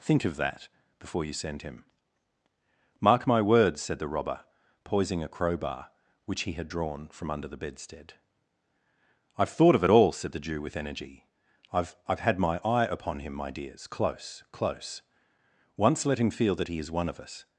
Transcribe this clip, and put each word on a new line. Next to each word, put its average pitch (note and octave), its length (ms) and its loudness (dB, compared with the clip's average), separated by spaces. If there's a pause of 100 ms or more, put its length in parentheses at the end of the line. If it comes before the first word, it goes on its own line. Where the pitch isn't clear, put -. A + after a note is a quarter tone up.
Think D3+ 240 4
of E2 120 0
that, C#2 300 -4 (300)
before E2 260 -4
you D2+ 100 -6
send D2+ 280 -6
him. C2 240 -14 (1120)
Mark A2+ 280 4
my A#2 120 6
words!" G#2 440 4
said D#2 160 -6
the D#2+ 80 -6
robber, C#2+ 320 -4 (440)
poising F#2+ 380 0
a D#2 60 -6
crowbar, D2 640 -4 (340)
which F#2+ 180 -4
he F#2+ 100 -6
had E2 160 -8
drawn D#2 420 -6
from D#2+ 200 -8
under D2 200 -6
the C#2+ 140 -12
bedstead. D#2 500 -14 (1200)
"I've G2 200 0
thought D#3+ 180 8
of F2 80 4
it F2 80 6
all," G2+ 220 10
said - 220 -8
the D2+ 120 -8
Jew D#2 160 -4
with D2 160 -8
energy. C#2+ 480 -10 (480)
"I've, F2 220 0 (120)
I've F#2 120 -2
had G#2+ 180 2
my F2 280 0
eye A#2 220 2
upon E2 340 -6
him, C#2+ 120 -10
my C#2+ 180 -8
dears, C#2 360 -12
close, - 640 -4
close. - 500 -8 (760)
Once A#2+ 280 2
let C3+ 140 2
him A2+ 120 4
feel G2 260 2
that F2 120 -4
he E2 100 -6
is D2+ 120 -8
one E2+ 160 -2
of D2 140 -8
us - 240 -18 (140)